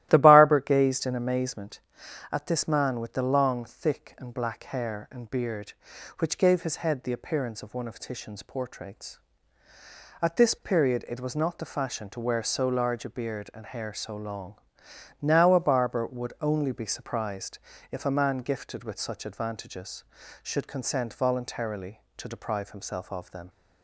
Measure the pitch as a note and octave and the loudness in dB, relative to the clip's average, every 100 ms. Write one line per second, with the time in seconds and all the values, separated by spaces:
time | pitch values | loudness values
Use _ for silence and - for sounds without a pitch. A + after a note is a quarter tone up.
0 | _ D3+ D3+ D3+ D3+ D3 - C#3 C3+ C3 | _ 8 12 12 12 6 4 4 4 2
1 | B2+ B2 A#2+ B2+ B2+ - G2+ - _ _ | -4 -2 -2 -2 -2 -6 -12 -14 _ _
2 | - - - D3 - E3 - D3+ C#3 A#2+ | -20 -18 -6 -6 -2 -2 0 2 2 0
3 | A2+ - B2+ C#3 C3+ B2 A#2 - D#3 C3+ | -4 -2 2 4 2 0 -6 -2 -2 -2
4 | - - B2 A#2+ A#2 - - C3 A#2 G#2 | -8 -16 -10 -4 -4 -6 -8 -4 -4 -6
5 | - B2 A2+ C3 A#2+ G#2+ G#2 - - - | -10 -14 -6 -4 -4 -6 -10 -18 -20 -20
6 | - - D#3+ - F#3 F3+ E3 - E3 C#3 | -20 -4 -4 4 4 4 0 -4 -2 -2
7 | B2+ A#2+ - D3+ B2 A2 G#2+ B2 A#2+ - | -4 -6 -2 -2 -2 -6 -8 -8 -8 -10
8 | - B2+ - G#2 - C3+ B2+ - F#2 G2 | -10 -10 -10 -12 -8 -8 -8 -8 -14 -14
9 | - - _ _ _ _ _ - - - | -18 -18 _ _ _ _ _ -20 -20 -20
10 | - - E3+ - A#3 - - F3+ C3+ B2 | -20 -4 -2 4 4 2 0 4 4 2
11 | - A#2+ B2+ D3+ D#3+ - D3+ - C3 - | -2 -8 -4 -2 -2 -4 -8 -4 -4 -6
12 | G2+ - A#2 A#2 A2 - C3 B2+ B2 A#2+ | -10 -6 -2 -2 -2 -2 0 2 0 -2
13 | A2+ A#2+ A2+ G#2+ G#2 A2+ A2 A#2+ A2 G#2 | -8 -6 -6 -6 -10 -14 -12 -8 -8 -8
14 | - G#2 G#2 G2+ F#2 - _ _ - - | -8 -8 -6 -8 -10 -14 _ _ -20 -20
15 | - _ D3 E3 F3 F#3 D#3 C3 B2 A#2+ | -20 _ 2 6 6 6 4 2 2 -2
16 | A#2 B2 A#2+ - D3+ D3+ C#3 B2 G#2+ - | -4 -6 -8 -4 -2 0 -2 -4 -6 -8
17 | - A#2+ G#2+ G2 - - - - - C3 | -4 -4 -4 -6 -12 -14 -20 -20 -12 -6
18 | C#3+ C#3 C#3 C3 A#2+ C3+ - G#2+ A#2 G2 | -2 2 0 0 -4 -4 -6 -10 -8 -8
19 | - G#2+ G#2+ - A2+ A2 - F#2 G2 - | -8 -8 -10 -6 -6 -6 -10 -12 -12 -16
20 | _ - - - - D3 - C3+ - C3+ | _ -20 -20 -16 -4 -4 -4 -6 -4 -2
21 | A#2 - B2+ B2+ B2 - A2+ G#2 F#2 A2 | -4 0 0 0 -4 -6 -6 -6 -8 -14
22 | _ - A#2 G#2+ - G#2 G2+ G2+ - F#2+ | _ -14 -12 -10 -4 -4 -4 -12 -8 -8
23 | - F#2 - F2+ F2+ _ _ _ | -6 -10 -10 -14 -16 _ _ _